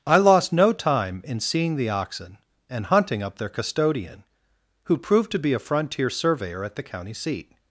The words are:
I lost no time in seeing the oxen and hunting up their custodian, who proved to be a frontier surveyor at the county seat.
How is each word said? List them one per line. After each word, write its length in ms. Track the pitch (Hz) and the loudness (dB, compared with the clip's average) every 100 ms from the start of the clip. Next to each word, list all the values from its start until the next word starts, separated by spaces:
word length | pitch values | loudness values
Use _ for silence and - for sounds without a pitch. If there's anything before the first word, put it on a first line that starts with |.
I 120 | - 170 | 4 6
lost 340 | 196 190 - | 8 6 4
no 220 | 165 208 | 4 4
time 480 | - 160 135 95 92 | 4 0 0 -2 -6
in 140 | 113 117 | -8 -6
seeing 360 | - 160 165 | -4 -2 -2
the 140 | 151 113 | -2 -2
oxen 500 | 101 92 - 95 98 _ _ _ | -2 -4 -10 -16 -20 _ _ _
and 180 | 123 104 | -8 2
hunting 340 | 196 196 110 | 2 2 -4
up 160 | 98 - | -4 -6
their 120 | 104 | -6
custodian, 760 | - - - 156 147 85 - _ _ _ _ _ _ | -4 -4 0 0 0 -8 -16 _ _ _ _ _ _
who 120 | - 165 | -2 -2
proved 340 | - 208 208 | 2 2 2
to 80 | 196 | -2
be 140 | 147 | 0
a 60 | 123 | -2
frontier 500 | - 151 147 - 131 | 0 -2 -2 -2 -4
surveyor 540 | - 165 151 95 90 | 0 0 0 -4 -6
at 120 | 101 | -8
the 80 | - | -8
county 300 | - 92 92 | -10 -10 -10
seat. 380 | 113 160 110 - _ _ | -8 -6 -6 -10 _ _